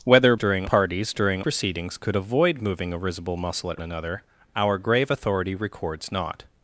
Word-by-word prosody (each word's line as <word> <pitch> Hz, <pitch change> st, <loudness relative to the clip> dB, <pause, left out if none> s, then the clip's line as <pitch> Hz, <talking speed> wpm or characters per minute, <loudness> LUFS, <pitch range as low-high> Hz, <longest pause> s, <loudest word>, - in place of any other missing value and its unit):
Whether 125 Hz, -1 st, +9 dB
during 100 Hz, -4 st, +1 dB
parties 95 Hz, +2 st, +2 dB
during 100 Hz, -3 st, +1 dB
proceedings 90 Hz, -3 st, -2 dB
could 105 Hz, -, -4 dB
avoid 125 Hz, -, +2 dB
moving 90 Hz, -3 st, -3 dB
a 85 Hz, -, -5 dB
risible 90 Hz, -1 st, -4 dB
muscle 90 Hz, -1 st, -4 dB
at -, -, -13 dB
another, 85 Hz, 0 st, -7 dB, 0.3 s
our 100 Hz, -1 st, +2 dB
grave 120 Hz, +8 st, +2 dB
authority 95 Hz, -8 st, -1 dB
records 105 Hz, 0 st, -6 dB
not. -, -, -4 dB
95 Hz, 165 wpm, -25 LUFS, 90-110 Hz, 0.3 s, Whether